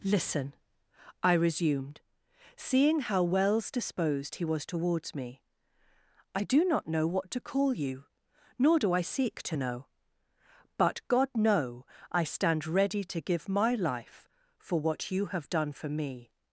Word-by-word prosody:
"Listen," 160 -8 0 0.7
I 180 - +6
resumed, 155 -4 +1 0.6
seeing 290 +4 +3
how 195 -7 +1
wells 195 +5 +2
disposed 155 - -2
he 175 - -3
was 160 -2 -2
towards 170 -1 -2
me, 130 -2 -8 0.9
"I 195 - 0
do 280 - +4
not 335 -4 +1
know 160 0 +1
what 185 +3 -2
to 250 - -2
call 270 +2 0
you, 135 - -5 0.5
nor 310 +6 +6
do 200 -10 +2
I 180 - +3
seek 245 +7 -2
to 160 - -3
know. 125 -2 -4 0.9
But - - +2
God 260 +1 +4
know 160 - +2 0.3
I 175 -1 +2
stand 160 0 0
ready 195 +5 +1
to 175 -2 -5
give 175 +2 -2
my 215 +5 +3
life 150 - -4 0.3
for 170 -4 -2
what 155 +3 -2
you 195 +2 0
have 175 -7 -5
done 155 -3 0
for 150 +2 -8
me. 135 -6 -5
175 Hz, 150 wpm, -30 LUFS, 150-205 Hz, 0.9 s, I